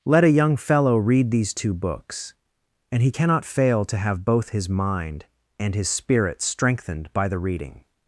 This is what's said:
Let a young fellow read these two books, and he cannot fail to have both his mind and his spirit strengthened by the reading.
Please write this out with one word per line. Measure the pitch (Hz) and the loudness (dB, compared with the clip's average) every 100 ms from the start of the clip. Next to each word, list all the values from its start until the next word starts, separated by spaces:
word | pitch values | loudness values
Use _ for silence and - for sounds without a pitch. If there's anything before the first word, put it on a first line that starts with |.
Let | - 156 | 4 4
a | 170 | 6
young | 147 151 143 | 6 4 0
fellow | - 147 139 117 | 2 2 4 2
read | 104 131 123 | 4 2 2
these | 117 107 | 0 -2
two | - 110 | -4 -4
books, | 87 92 71 - - - _ _ _ _ _ _ | -2 -4 -6 -10 -14 -16 _ _ _ _ _ _
and | 123 | -2
he | 131 | 0
cannot | - 170 160 | 0 0 0
fail | - - 131 113 104 | -2 0 2 2 0
to | 104 | -4
have | 104 92 | -2 -2
both | 95 117 113 | 0 0 0
his | 107 92 | -6 -2
mind | 95 98 95 80 76 - _ _ - | -2 -2 -4 -6 -10 -14 _ _ -6
and | 104 | -4
his | 98 92 | -2 -4
spirit | - - 123 95 - | -6 0 2 2 -2
strengthened | - - 127 123 - 78 78 | -8 -2 -2 -2 -6 -8 -6
by | 104 98 | -2 -2
the | 92 | -2
reading. | 92 87 69 58 _ _ | -4 -4 -8 -16 _ _